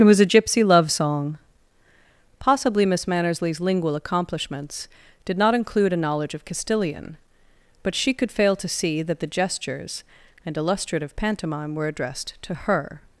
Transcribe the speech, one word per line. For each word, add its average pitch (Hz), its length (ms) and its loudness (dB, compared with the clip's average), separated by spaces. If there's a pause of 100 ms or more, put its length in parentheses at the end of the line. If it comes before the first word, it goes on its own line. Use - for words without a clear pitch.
It 220 40 6
was 208 140 8
a 208 60 8
gypsy 214 400 4
love 170 240 8
song. 147 480 -2 (1000)
Possibly 220 480 2
Miss 180 180 0
Mannersley's 170 560 -2
lingual 175 340 0
accomplishments 151 920 -6 (380)
did 185 120 -2
not 214 160 4
include 208 400 2
a - 20 0
knowledge 151 380 -2
of 151 100 -10
Castilian, 175 760 -4 (680)
but 190 100 -2
she - 180 0
could 254 200 -2
fail 202 240 2
to 190 120 -10
see 160 360 -2
that 165 160 -4
the 160 80 -4
gestures 156 760 -6 (400)
and 156 140 -6
illustrative 160 580 -4
pantomime 151 600 -4
were 156 100 -4
addressed 143 560 -8
to - 140 -10
her. 156 480 -4 (160)